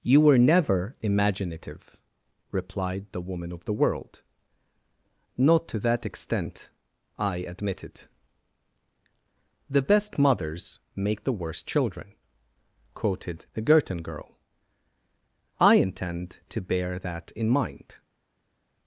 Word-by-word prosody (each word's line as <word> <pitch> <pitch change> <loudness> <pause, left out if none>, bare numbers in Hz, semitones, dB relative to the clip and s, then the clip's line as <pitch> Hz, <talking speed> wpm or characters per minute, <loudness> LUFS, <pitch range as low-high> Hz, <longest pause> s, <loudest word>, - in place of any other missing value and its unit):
"You 135 +5 +7
were 150 -4 +7
never 125 - +4
imaginative," 100 -5 -2 0.6
replied 95 +1 -4
the 90 - -5
Woman 90 -1 -6
of 85 -1 -10
the - - -2
World. 105 - -1 1.1
"Not 160 +6 +5
to 110 - -4
that 120 +2 0
extent," - - -4 0.5
I 100 -3 -1
admitted. 90 +1 -6 1.6
"'The 140 0 +3
best 210 +8 +3
mothers 90 - +1 0.2
make 100 +2 -2
the 130 -6 -1
worst 80 -3 -4
children,'" - - -2 0.8
quoted 90 -5 -3
the 110 - -4
Girton 125 - +4
Girl. - - -10 1.2
"I - - +8
intend 90 -1 -2
to - - -3
bear 90 0 -2
that 85 -2 -8
in 110 0 -2
mind." 125 -2 -1
100 Hz, 110 wpm, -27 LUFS, 90-125 Hz, 1.6 s, I